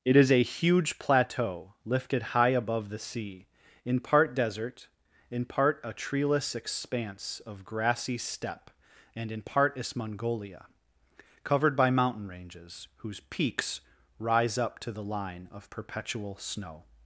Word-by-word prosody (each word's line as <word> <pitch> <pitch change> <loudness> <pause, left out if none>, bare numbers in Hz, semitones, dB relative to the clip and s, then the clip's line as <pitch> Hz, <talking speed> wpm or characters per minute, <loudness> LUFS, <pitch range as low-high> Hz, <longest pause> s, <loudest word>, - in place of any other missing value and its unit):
It 130 +1 +5
is 140 -1 +10
a 125 -2 +8
huge 170 +5 +3
plateau 120 -8 +1
lifted 130 +1 -1
high 120 +1 +4
above 115 -4 0
the 105 - -7
sea, 100 -5 -8 0.4
in 125 +1 +1
part 150 +2 +5
desert, 115 -2 -3 0.4
in 120 0 -3
part 140 +4 +2
a 110 -2 -7
treeless 145 -1 0
expanse 115 -3 -5
of 105 -4 -13
grassy 120 +4 -1
steppe, 115 - -7 0.4
and 115 -1 -6
in 110 -1 -7
part 140 0 +2
iS 125 - -5
MONGOLIA 110 -4 -5 0.8
covered 145 0 +3
by 130 -2 +5
mountain 125 -5 +2
ranges 90 -2 -14
whose 105 -4 -9
peaks - - -2 0.4
rise 115 0 +2
up 120 -2 -2
to 120 - -7
the 105 -1 -9
line 95 -4 -6
of 100 0 -16
perpetual 110 -2 -7
snow. 85 -6 -8
115 Hz, 140 wpm, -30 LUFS, 105-130 Hz, 0.8 s, is